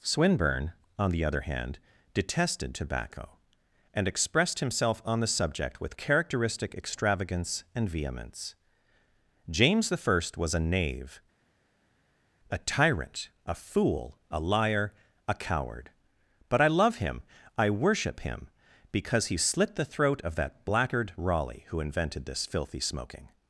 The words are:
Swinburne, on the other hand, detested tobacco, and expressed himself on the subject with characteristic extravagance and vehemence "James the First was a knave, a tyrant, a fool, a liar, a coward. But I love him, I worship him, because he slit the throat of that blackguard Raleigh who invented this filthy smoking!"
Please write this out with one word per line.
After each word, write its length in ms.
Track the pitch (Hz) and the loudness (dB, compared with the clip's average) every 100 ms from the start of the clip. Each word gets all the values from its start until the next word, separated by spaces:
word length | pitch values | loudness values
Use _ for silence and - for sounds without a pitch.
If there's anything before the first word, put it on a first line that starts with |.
Swinburne, 680 | - - 180 170 78 65 76 - _ - | -2 4 4 6 4 2 -2 -8 _ 0
on 140 | 98 | 2
the 120 | 87 | 4
other 180 | 78 69 | 2 0
hand, 360 | - 64 62 67 _ _ _ | -2 -4 -4 -8 _ _ _
detested 600 | - - - 175 - 67 | -2 0 0 0 -2 -6
tobacco, 580 | - 73 65 57 - - - _ _ _ _ _ | -6 -4 -4 -6 -12 -16 -18 _ _ _ _ _
and 140 | - 92 | -2 -2
expressed 540 | - - 156 175 - | 0 0 2 0 0
himself 420 | 131 - 117 110 | -4 0 0 0
on 140 | - 113 | -2 0
the 80 | 113 | 0
subject 540 | - 82 - 65 - | 0 -2 -2 -6 -4
with 160 | - - | -10 -8
characteristic 760 | - 143 170 127 113 - 107 | 0 0 2 0 0 -2 -6
extravagance 920 | 92 - - 107 95 90 90 87 - - | -6 -10 0 2 2 0 -2 -2 -6 -6
and 140 | 123 107 | -4 -2
vehemence 680 | 82 71 62 58 - - - _ _ _ _ _ _ _ _ - | -2 -4 -6 -12 -12 -14 -14 _ _ _ _ _ _ _ _ -6
"James 400 | 80 127 220 220 | 4 6 6 2
the 80 | |
First 420 | 175 - 90 - - | 0 2 2 0 -4
was 160 | 82 | -2
a 60 | 82 | 0
knave, 600 | 80 92 78 64 65 - _ _ _ _ _ _ _ _ _ _ _ _ _ | 2 2 0 -4 -10 -18 _ _ _ _ _ _ _ _ _ _ _ _ _
a 80 | 92 | -6
tyrant, 720 | - - 160 98 64 - - _ - | -2 2 4 2 -4 -10 -14 _ -8
a 80 | |
fool, 640 | 87 - 202 180 73 60 - _ | -8 -2 2 2 0 -6 -16 _
a 80 | 78 | -4
liar, 540 | 80 104 110 104 104 - _ _ - | 0 2 2 0 -2 -6 _ _ -6
a 80 | |
coward. 580 | 101 - 82 62 57 - _ _ _ _ _ _ | -6 -2 -2 -2 -10 -16 _ _ _ _ _ _
But 100 | 127 | 4
I 60 | 151 | 4
love 300 | 165 226 226 | 6 4 2
him, 260 | 82 60 - - - - | -4 -4 -14 -20 -8 2
I 140 | 107 | 2
worship 500 | 104 170 214 - - | 4 2 2 -2 -4
him, 300 | - 58 - _ _ - _ | -8 -8 -12 _ _ -20 _
because 360 | 104 - 117 - | -4 0 0 0
he 100 | 87 | -2
slit 380 | - - 208 - | 0 0 0 0
the 100 | 151 | -6
throat 340 | - 143 139 | 0 0 2
of 120 | 85 | -2
that 280 | 80 69 - - | -2 -4 -6 -2
blackguard 460 | 110 127 123 113 - | 0 2 -2 -2 -2
Raleigh 500 | 87 82 65 - - | 0 2 0 -8 -6
who 120 | 82 | -4
invented 460 | 76 85 80 - 65 | -2 -2 -2 -4 -8
this 220 | 65 - | -6 -4
filthy 320 | 85 69 67 | -4 -4 -6
smoking!" 480 | - 73 60 - - _ | -6 -6 -10 -14 -18 _